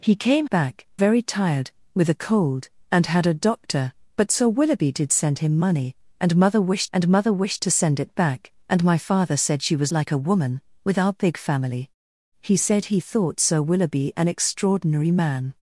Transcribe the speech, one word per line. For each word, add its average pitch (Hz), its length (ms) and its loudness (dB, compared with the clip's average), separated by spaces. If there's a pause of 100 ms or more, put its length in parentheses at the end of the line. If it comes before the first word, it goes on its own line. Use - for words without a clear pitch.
"He 214 120 4
came 277 320 0
back 147 480 -2
very 214 260 2
tired, 170 480 -2 (240)
with 170 160 2
a 156 60 2
cold, 147 540 -2 (220)
and 175 140 4
had 170 220 0
a 165 80 2
doctor. 151 580 -2 (220)
But 208 160 0
Sir 240 180 2
Willoughby 226 420 0
did 143 220 -2
send 147 280 -2
him 156 200 2
money, 151 340 0 (280)
and 170 160 2
mother 196 240 4
wished 185 320 -2
and 175 160 0
mother 202 240 2
wished 190 320 -4
to - 80 -2
send 147 280 0
it - 140 -6
back, 147 380 -2 (180)
and 175 140 2
my 170 160 4
father 185 360 0
said 143 280 -2
she - 120 0
was 143 160 -2
like 151 180 -2
a 147 80 0
woman 139 420 -2 (220)
with 196 160 -2
our 190 140 0
big 180 260 -2
family. 131 520 -4 (520)
He 202 140 2
said 208 300 0
he 208 120 -2
thought 175 400 -2
Sir 156 240 0
Willoughby 147 540 -2
an 170 100 0
extraordinary 170 840 0
man." 139 420 -2 (220)